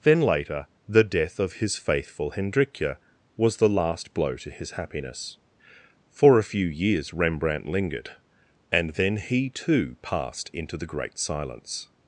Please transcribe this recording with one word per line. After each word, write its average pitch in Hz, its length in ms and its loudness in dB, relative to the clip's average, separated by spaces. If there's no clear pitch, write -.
Then 156 180 6
later 76 460 0
the 110 160 6
death 87 360 0
of 95 140 0
his - 240 -4
faithful 76 540 -2
Hendrickje 98 680 -2
was 113 200 2
the 107 120 6
last 87 440 0
blow 71 240 0
to - 120 -12
his - 220 -12
happiness. - 680 -10
For 139 280 8
a 107 60 4
few 98 260 -2
years 82 460 0
Rembrandt 80 540 -2
lingered, 82 440 -4
and 85 200 0
then 95 260 -2
he 127 320 -4
too 95 520 -2
passed - 520 -6
into 82 240 -8
the 80 100 -8
great 67 320 -8
silence. 69 680 -8